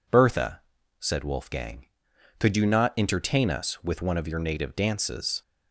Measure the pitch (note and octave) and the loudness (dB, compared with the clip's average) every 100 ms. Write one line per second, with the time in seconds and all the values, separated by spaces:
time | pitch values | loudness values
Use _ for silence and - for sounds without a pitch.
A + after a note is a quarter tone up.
0 | _ A#2+ B2+ - B1 - _ _ _ _ | _ 6 6 2 -4 -8 _ _ _ _
1 | - D2 C#2+ C#2 - C2+ A#1 C2 - _ | -4 -4 -2 -6 -6 -10 -8 -14 -20 _
2 | _ _ _ _ A2 G2+ G#2 A2 A#2+ - | _ _ _ _ 2 4 4 4 2 0
3 | G2+ F#2 - C3+ A#2 C2 - - E2+ E2 | -2 -2 0 0 0 -2 -6 -6 -6 -2
4 | F2+ E2+ D#2 E2 E2 D#2 D2 - G#2+ G#2 | -2 -2 -2 -4 -4 -4 -6 -2 -2 -2
5 | - B1 - - _ _ _ | -6 -6 -6 -8 _ _ _